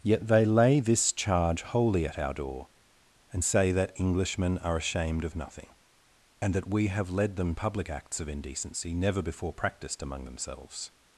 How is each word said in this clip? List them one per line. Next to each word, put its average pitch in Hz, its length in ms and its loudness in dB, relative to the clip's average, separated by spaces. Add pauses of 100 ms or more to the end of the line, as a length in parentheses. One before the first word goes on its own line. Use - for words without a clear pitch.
Yet 107 240 2
they 110 180 6
lay 117 340 6
this 113 340 2
charge 85 480 2
wholly 107 460 2
at - 100 -6
our 69 160 -4
door, 67 360 -8 (640)
and 87 120 -2
say 95 280 4
that 92 280 2
Englishmen 92 600 2
are 85 180 -2
ashamed 80 460 -2
of 80 120 -6
nothing, - 340 -10 (720)
and 98 120 0
that 95 160 -2
we 107 180 2
have 95 240 -2
led 101 240 0
them 90 180 0
public 101 360 -4
acts - 320 -8
of 76 80 -8
indecency 73 640 -8
never 92 300 0
before 82 300 -6
practised - 500 -6
among 67 220 -10
themselves. 64 680 -14 (260)